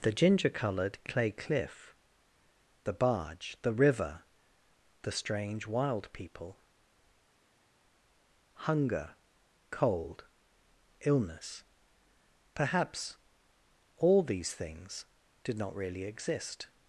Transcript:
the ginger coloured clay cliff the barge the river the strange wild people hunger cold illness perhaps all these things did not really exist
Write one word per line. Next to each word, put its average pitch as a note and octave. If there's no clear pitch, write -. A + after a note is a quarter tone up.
the A2
ginger F3
coloured G2
clay A#2
cliff -
the G#2
barge F#2
the A#2+
river A2
the G#2
strange G#2
wild A#2+
people F2
hunger A#2+
cold F#2
illness A#2+
perhaps -
all F#3
these G2
things E2
did A2+
not G2
really F#2+
exist -